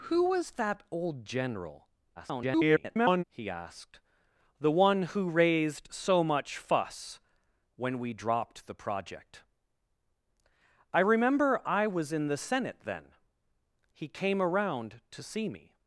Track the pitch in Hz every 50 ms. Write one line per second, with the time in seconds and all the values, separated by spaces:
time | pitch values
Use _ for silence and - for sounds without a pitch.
0 | - - 330 339 359 359 381 359 330 - - - 220 208 202 202 - _ - 170
1 | 175 175 151 127 107 101 113 127 131 127 117 98 87 78 73 73 _ _ _ _
2 | _ _ _ 87 - - 147 123 120 127 131 165 156 156 156 - - - _ 220
3 | 233 208 180 180 175 _ _ - 113 101 90 85 85 82 - - - _ - -
4 | _ _ _ _ _ _ _ _ _ _ _ _ 139 151 151 175 196 196 196 196
5 | 185 156 - 208 190 175 160 170 170 170 165 160 156 156 143 - - - - -
6 | - - 185 175 165 156 147 139 127 - - - - - 165 127 95 - - -
7 | - - - - _ _ _ _ _ _ _ _ _ _ _ - 120 127 131 123
8 | 123 120 117 95 101 113 117 117 110 _ _ - - - 98 - - 113 101 98
9 | 90 - 90 73 - _ - - _ _ _ _ _ _ _ _ _ _ _ _
10 | _ _ _ _ _ _ _ _ _ _ _ _ _ _ _ _ _ _ - 165
11 | 185 208 226 226 233 254 285 277 294 277 254 - - - 175 202 214 214 185 175
12 | 156 139 160 156 151 147 147 139 - - 254 262 233 127 - _ _ 107 95 80
13 | 71 67 _ _ _ _ _ _ _ _ _ _ _ _ _ _ _ _ _ _
14 | 165 139 - - 185 196 196 196 190 175 175 202 208 190 151 123 113 110 120 117
15 | _ _ - - - - - 214 220 185 104 80 73 _ _ _ _